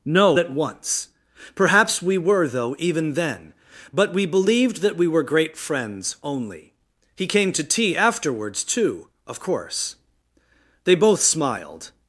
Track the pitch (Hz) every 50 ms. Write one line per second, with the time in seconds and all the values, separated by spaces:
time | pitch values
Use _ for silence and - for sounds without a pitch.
0 | _ 139 160 185 202 190 151 156 165 - 135 147 156 120 101 - - - - -
1 | - _ _ _ _ _ _ - - - _ - 196 160 180 202 220 220 - -
2 | 170 180 190 185 160 185 208 190 170 135 117 127 120 120 143 - 165 175 160 165
3 | 160 156 135 160 170 151 117 85 80 78 _ _ _ _ - - - - - 160
4 | 202 202 170 196 202 165 156 190 190 196 226 240 254 247 202 160 180 208 - 165
5 | 175 170 156 165 156 135 147 160 160 156 - - - - 151 135 120 107 101 95
6 | 90 - - _ - 147 143 131 120 104 90 78 - _ _ _ _ _ _ _
7 | _ _ _ - 190 170 - 208 202 190 - - 151 - - 226 233 196 160 170
8 | 202 233 - - - 151 127 107 107 104 101 - - - - 240 220 156 101 82
9 | - _ _ _ _ - 127 - - 190 175 110 82 - - - - - - _
10 | _ _ _ _ _ _ _ _ _ _ _ _ _ _ _ _ _ 175 185 160
11 | 202 220 196 - - - - 160 147 131 113 95 82 71 80 82 - - _ _
12 | _